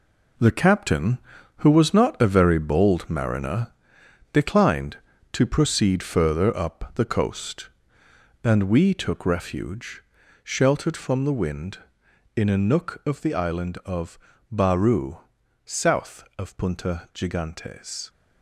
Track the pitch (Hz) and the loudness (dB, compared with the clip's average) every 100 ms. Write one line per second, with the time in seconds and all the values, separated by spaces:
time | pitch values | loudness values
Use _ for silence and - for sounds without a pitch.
0 | _ _ _ _ 117 - 180 202 - 73 | _ _ _ _ 2 6 4 4 0 -2
1 | 85 123 - - _ - 151 156 156 202 | 0 -4 -8 -20 _ 2 6 6 6 4
2 | 247 - 107 95 87 80 76 78 101 85 | 2 2 2 6 6 4 2 2 4 2
3 | - 78 65 65 67 101 120 _ _ _ | -2 -6 -4 -6 -6 -6 -6 _ _ _
4 | _ _ _ - - 208 180 73 71 - | _ _ _ -2 2 2 2 0 -6 -12
5 | _ _ _ - 135 - 147 - 104 92 | _ _ _ -2 0 2 0 2 0 0
6 | - 92 80 78 101 - 82 _ - - | -2 0 0 2 0 -2 -6 _ -10 -4
7 | 117 - 60 - - - - _ _ _ | -4 -2 -4 -6 -14 -14 -20 _ _ _
8 | _ _ _ _ 120 107 98 117 196 185 | _ _ _ _ 0 2 4 4 2 0
9 | - 85 92 85 - 69 57 107 - - | -6 -4 -2 -2 -6 -10 -10 -12 -14 -20
10 | _ _ _ _ - - 131 143 170 160 | _ _ _ _ -10 0 2 2 -4 -6
11 | - 131 139 135 78 73 87 - _ _ | -4 -2 -2 -2 -4 -4 -10 -12 _ _
12 | _ _ _ - 104 98 98 156 - - | _ _ _ -2 0 2 2 0 -2 -8
13 | - 143 156 90 87 85 87 87 - 90 | -8 -4 -4 -2 -4 -4 -6 -10 -8 -8
14 | 85 - _ _ _ 104 95 90 107 101 | -8 -14 _ _ _ 0 2 4 2 2
15 | 67 - _ _ _ _ - - 170 143 | -2 -12 _ _ _ _ -12 -2 0 0
16 | - - - - 95 - 95 90 92 87 | -4 -20 -20 -14 -14 -6 -6 -4 -6 -6
17 | - - 92 87 82 82 - - - - | -10 -8 -6 -4 -8 -10 -16 -16 -14 -14
18 | - _ _ _ | -14 _ _ _